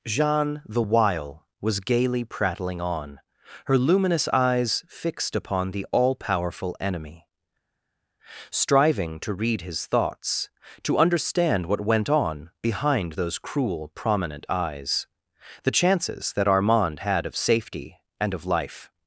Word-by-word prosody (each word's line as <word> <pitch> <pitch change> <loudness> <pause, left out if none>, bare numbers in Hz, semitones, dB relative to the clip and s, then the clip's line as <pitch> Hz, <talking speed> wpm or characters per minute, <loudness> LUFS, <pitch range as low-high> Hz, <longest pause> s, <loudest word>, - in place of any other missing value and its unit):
Jeanne 150 +4 +1
the 120 +2 0
while 100 -10 +1
was 105 -1 -1
gaily 125 +2 +1
prattling 90 -5 -3
on, 80 -5 -5 0.5
her 135 - +4
luminous 170 +3 +3
eyes 125 -3 +2
fixed - - -4
upon 95 0 -2
the 100 0 -5
all 130 +1 +3
powerful 90 -4 -3
enemy, 85 -4 -6 1.2
striving 135 - +3
to 105 - -4
read 110 -1 -1
his 85 -3 -5
thoughts, - - 0 0.3
to - - +1
understand 165 - +3
what 100 +4 -1
went 110 +4 +1
on 80 - 0
behind 115 - 0
those 85 +1 -3
cruel, 85 - -3
prominent 90 -9 -2
eyes, 75 -7 -1 0.5
the - - +1
chances 180 0 +2
that 100 0 +1
Armand 95 -5 +3
had - - 0
of - - -11
safety 115 -1 -1 0.2
and - - -1
of - - -7
life. - - -3
105 Hz, 130 wpm, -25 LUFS, 85-125 Hz, 1.2 s, her